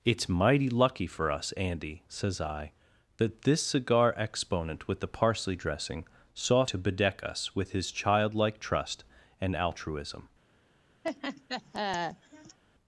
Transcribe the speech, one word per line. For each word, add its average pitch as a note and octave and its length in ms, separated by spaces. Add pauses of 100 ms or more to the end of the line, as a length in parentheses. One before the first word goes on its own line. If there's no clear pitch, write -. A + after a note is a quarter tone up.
"'It's - 240
mighty B2 420
lucky A#2+ 360
for D#2+ 260
us, D2 200
Andy,' D#2+ 560
says - 340
I, D2+ 300 (460)
'that - 260
this D3+ 180
cigar A#2+ 560
exponent E2 720
with F#2+ 120
the F#2 80
parsley G#2+ 480
dressing D#2+ 520 (260)
saw B2+ 340
to - 100
bedeck F#2+ 460
us - 320
with F#2+ 160
his F#2+ 180
childlike G#2+ 720
trust - 440 (380)
and F#2+ 140
altruism. D#2+ 720 (2500)